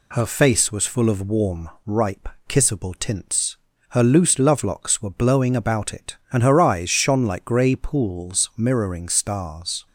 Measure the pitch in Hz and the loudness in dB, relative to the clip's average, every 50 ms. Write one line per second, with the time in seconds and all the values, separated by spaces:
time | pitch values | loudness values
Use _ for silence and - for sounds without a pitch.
0 | _ _ - 127 113 - - - 147 131 113 - - - 104 101 - - - 123 | _ _ -4 -4 -4 -4 0 2 4 4 4 2 0 -2 -2 -4 -6 -4 -2 0
1 | 117 113 104 95 98 98 107 110 107 95 87 85 82 78 - _ _ - 104 113 | 0 2 0 -2 -4 -2 0 0 0 0 -2 -6 -10 -12 -16 _ _ -4 -2 0
2 | 113 98 90 _ _ - - - _ - - 143 - - 110 87 - 92 87 _ | 0 -2 -4 _ _ -14 -14 -14 _ 0 2 2 2 2 -2 -4 -8 -10 -8 _
3 | - - 113 87 - _ - - - - - _ _ _ _ _ _ _ - 123 | -6 -6 -6 -6 -6 _ -4 -4 -4 -6 -8 _ _ _ _ _ _ _ 2 4
4 | 120 120 131 170 180 - - - 131 147 147 - - 98 85 - - - - - | 4 6 6 6 6 4 2 2 4 2 2 2 0 -6 -6 -6 -4 -4 -4 -4
5 | - 101 87 - 120 123 135 135 127 127 127 123 104 113 113 107 101 - - - | -4 -10 -4 -2 0 2 2 2 2 0 0 0 0 -2 -2 -2 -4 -8 -10 -12
6 | _ - - _ _ _ - 123 113 135 139 160 175 143 101 85 87 90 - - | _ -18 -20 _ _ _ -2 2 4 4 6 6 6 4 2 0 -2 -2 -2 0
7 | - - 135 131 123 107 90 - _ - 117 123 127 131 131 - - - - 143 | 2 2 2 2 0 -2 -2 -4 _ -2 0 2 2 2 2 0 -4 -4 -2 -2
8 | 120 98 90 87 87 90 92 - - - _ - 110 123 131 120 104 95 90 85 | -2 -2 -4 -8 -10 -6 -4 -4 -4 -4 _ -2 -2 0 0 0 -2 -2 -4 -6
9 | 87 85 - - - 110 104 98 90 82 76 82 85 - - - - _ | -6 -2 -2 -2 -2 -2 -6 -6 -6 -8 -12 -10 -10 -8 -8 -8 -10 _